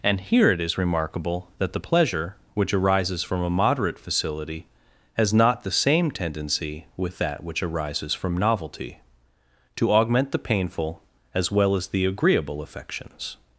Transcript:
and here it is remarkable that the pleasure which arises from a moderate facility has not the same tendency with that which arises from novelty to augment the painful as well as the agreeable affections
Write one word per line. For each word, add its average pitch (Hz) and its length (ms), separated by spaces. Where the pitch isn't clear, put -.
and 101 180
here 214 300
it 87 80
is 85 200
remarkable 87 800
that 92 140
the - 60
pleasure 92 580
which 101 180
arises 95 500
from 90 200
a 87 80
moderate 101 500
facility 78 680
has 104 200
not 113 300
the 95 80
same 160 380
tendency 76 840
with 90 220
that 78 260
which 82 180
arises 78 520
from 87 240
novelty 95 600
to 104 160
augment 117 400
the 165 60
painful 87 640
as 92 180
well 101 240
as 90 120
the 95 180
agreeable 95 560
affections - 720